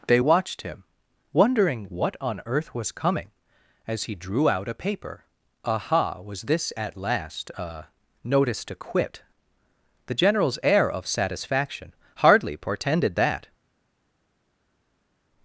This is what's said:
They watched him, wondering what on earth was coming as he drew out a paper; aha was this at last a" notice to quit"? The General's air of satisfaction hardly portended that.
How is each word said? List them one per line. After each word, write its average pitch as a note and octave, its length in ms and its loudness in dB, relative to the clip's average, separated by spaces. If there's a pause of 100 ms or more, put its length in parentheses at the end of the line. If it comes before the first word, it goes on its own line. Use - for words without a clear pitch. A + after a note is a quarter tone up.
They B2 120 6
watched D#3 440 2
him, F#2 220 -10 (500)
wondering F3+ 560 4
what G2 320 -4
on A#2 240 -4
earth C3+ 280 -2
was A#2 160 -4
coming - 420 -4 (540)
as A2+ 180 -6
he G#2+ 120 -6
drew G2 320 0
out G2+ 180 0
a A#2 80 -6
paper; - 520 -8 (400)
aha A2 560 -2
was G2+ 220 -10
this D3+ 300 -2
at G#2+ 220 -6
last F#2+ 600 -6
a" E2 300 -8 (360)
notice B2+ 400 0
to F#2+ 100 -10
quit"? - 500 -4 (800)
The A#2+ 80 -4
General's F3+ 500 4
air D#3 260 6
of F#2 160 -6
satisfaction G#2+ 880 -4 (240)
hardly D3+ 400 6
portended A#2+ 600 -2
that. A2 320 -2 (2000)